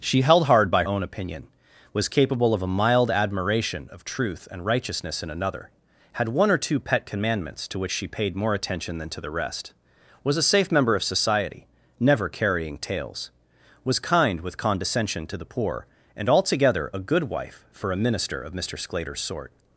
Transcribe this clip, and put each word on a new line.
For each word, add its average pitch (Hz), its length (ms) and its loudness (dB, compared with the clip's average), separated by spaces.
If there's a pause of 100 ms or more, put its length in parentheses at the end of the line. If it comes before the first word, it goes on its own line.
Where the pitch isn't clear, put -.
She 131 180 2
held 156 260 6
hard 110 240 6
by 90 140 4
own 98 200 0
opinion; 85 440 -8 (460)
was 107 140 0
capable 120 480 2
of 92 80 -2
a 92 120 0
mild 117 360 4
admiration 98 800 -2
of 87 120 -18
truth - 460 -4
and 90 160 -10
righteousness 101 560 -4
in 82 80 -6
another; 92 400 -6 (440)
had 113 160 -2
one 180 200 2
or 175 80 4
two 147 220 -2
pet - 260 -2
commandments 101 640 -4
to - 100 -8
which 92 140 -2
she - 160 -6
paid 98 280 -4
more 104 200 0
attention 87 420 -4
than 80 120 -8
to - 120 -8
the 78 80 -2
rest; - 440 -6 (500)
was 143 140 0
a 147 140 2
safe 196 200 4
member 127 240 6
of 92 80 -2
society, 104 640 -2 (320)
never 117 280 4
carrying 82 520 0
tales; 71 500 -6 (540)
was 127 160 0
kind 123 420 2
with 90 160 -8
condescension 95 680 -2
to 95 100 -8
the 82 80 -10
poor, 90 400 -4 (300)
and 107 120 -2
altogether 131 640 4
a 98 60 -6
good 151 260 0
wife 71 480 -8
for - 180 -4
a 92 60 -2
minister 104 440 -2
of 78 140 -12
Mister - 220 -8
Sclater's 82 420 -6
sort. 76 320 -8 (260)